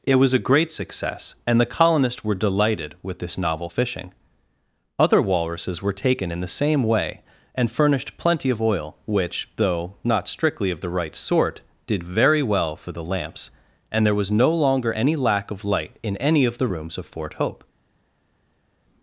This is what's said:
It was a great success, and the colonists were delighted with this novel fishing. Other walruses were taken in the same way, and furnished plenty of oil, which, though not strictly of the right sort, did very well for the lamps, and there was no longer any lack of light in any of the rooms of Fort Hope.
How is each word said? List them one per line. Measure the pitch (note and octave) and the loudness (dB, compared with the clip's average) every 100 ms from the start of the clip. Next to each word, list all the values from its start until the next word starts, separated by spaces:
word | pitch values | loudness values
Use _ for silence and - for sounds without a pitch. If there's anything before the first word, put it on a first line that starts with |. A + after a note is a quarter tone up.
It | - | 4
was | C3+ C3 | 4 4
a | B2 | 2
great | G2+ C#3+ D#3+ | 2 2 2
success, | - F#2 - D#2 - - - | -6 -6 -4 -6 -6 -10 -6
and | - A#2 | 0 2
the | A#2+ | 2
colonists | - C3+ D#3 B2+ - | 2 2 4 0 -2
were | G#2+ | -4
delighted | G2 G#2 F#2+ G#2+ G2 D2+ - | 0 0 2 0 0 -6 -10
with | F#2+ F2 | -10 -8
this | F2 - | -4 -2
novel | E2+ D#2+ E2+ | -2 -2 -4
fishing. | - B2 - E2+ _ _ _ _ _ _ _ _ - | -4 -4 -6 -12 _ _ _ _ _ _ _ _ 0
Other | D#3+ G3 | 4 4
walruses | G#2 F2+ E2 E2 - E2+ | 4 0 0 -4 -6 -2
were | G2 F#2 | -4 0
taken | C3 B2+ F2 | 0 0 -2
in | F2 | -4
the | F2+ - | -4 -2
same | D3 D3+ | 0 2
way, | A2 G#2+ E2 - _ _ _ | 2 0 0 -8 _ _ _
and | - A#2+ | -2 -2
furnished | - D3 C#3 - - | 2 2 2 -2 -4
plenty | E3+ E3+ C3 | -2 0 0
of | A2 | 0
oil, | A2+ F#2+ D2+ - - | 0 0 -4 -10 -2
which, | G#2 F2 - - - | 0 0 -4 -10 0
though | G2+ E2+ F2 - | 2 2 -4 -6
not | A#2+ G#2+ - | -2 0 -2
strictly | - D#3 - G2 | -2 -2 0 -2
of | E2 | -2
the | F2+ | -2
right | F2+ E2 - | -2 -4 -4
sort, | - E3+ F2+ - _ _ | 0 2 2 -2 _ _
did | - G2+ | -4 -2
very | E2+ F#2 C3+ D#3 | 0 2 4 2
well | B2 G2 E2 D#2 | 0 0 0 -4
for | - | -10
the | E2+ | -8
lamps, | E2 F#2 D#2 - - _ _ _ _ | -4 -4 -4 -8 -12 _ _ _ _
and | A2 G#2+ | 0 2
there | |
was | G#2 G2 | 2 0
no | G#2+ C3+ | 2 2
longer | E3+ C#3+ C3+ A2+ | 4 2 2 0
any | G#2+ B2+ D#3+ | 0 0 2
lack | B2 G2+ G2 | 2 0 -2
of | G2+ G2+ | -6 0
light | F#2 D#2 - | 0 -2 -6
in | G#2+ G2 | -6 -2
any | C#3 D#3+ B2 | 2 4 2
of | - | 0
the | |
rooms | B2 E2+ D#2 - | -2 -2 -6 -10
of | - | -10
Fort | - D#2 | -8 -8
Hope. | - D3 - - _ _ _ _ _ _ _ _ _ _ _ _ _ | -4 -4 -4 -20 _ _ _ _ _ _ _ _ _ _ _ _ _